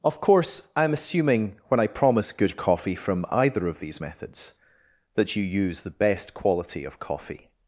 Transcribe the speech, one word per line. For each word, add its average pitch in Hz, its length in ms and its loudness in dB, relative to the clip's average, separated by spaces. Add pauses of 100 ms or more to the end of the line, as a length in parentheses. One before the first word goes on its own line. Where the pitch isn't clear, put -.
Of 151 160 0
course - 560 2
I 151 80 2
am 156 100 2
assuming, 127 640 2 (100)
when 123 120 2
I 110 60 4
promise 117 460 2
good - 260 0
coffee 92 380 0
from 90 340 -2
either 117 380 0
of 78 120 -6
these 78 220 -8
methods, - 560 -8 (600)
that 107 200 0
you 104 80 -2
use 92 380 -2
the 87 100 -12
best 101 420 -2
quality 87 520 -2
of - 160 -14
coffee. - 500 -10 (180)